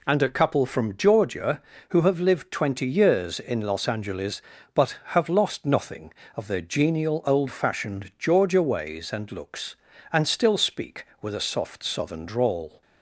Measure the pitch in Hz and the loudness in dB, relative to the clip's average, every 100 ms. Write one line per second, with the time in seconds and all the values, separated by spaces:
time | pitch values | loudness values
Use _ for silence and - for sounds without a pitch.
0 | - 143 131 - 160 143 127 - 110 98 | 2 2 2 2 2 2 0 0 -2 2
1 | 196 220 151 - 120 151 _ - _ 175 | 4 4 2 -2 -4 -4 _ -20 _ 4
2 | 165 170 180 175 - - 147 131 127 160 | 4 2 2 2 -2 -2 -2 0 -2 4
3 | 202 107 87 - - 120 104 101 - 110 | 4 4 -2 -8 -4 -2 -2 -2 -2 -2
4 | 101 92 98 - - - - - 135 - | -4 -4 -4 -6 -16 -20 -2 0 0 -2
5 | - 175 160 185 202 - 143 127 - 76 | 0 0 2 2 2 -2 0 0 0 -14
6 | 80 - - - 104 95 85 139 151 160 | -14 -20 -12 -12 -4 -6 -2 0 2 2
7 | 156 147 - 139 139 - 123 - 107 98 | -2 -2 2 2 0 -2 -2 -2 -6 -8
8 | 92 _ - 180 196 185 156 95 78 80 | -10 _ 2 4 4 2 2 -2 -4 -10
9 | 85 107 104 90 73 - - - _ - | -8 -8 -8 -10 -12 -12 -14 -16 _ -20
10 | - 160 151 - 233 208 - - 64 - | -2 0 0 2 2 2 -2 -4 -10 -12
11 | - _ 107 101 - - 90 - - - | -20 _ -8 -6 -4 -4 -6 -8 -8 -6
12 | 80 80 80 110 123 87 80 _ _ _ | -6 -8 -6 0 0 0 -8 _ _ _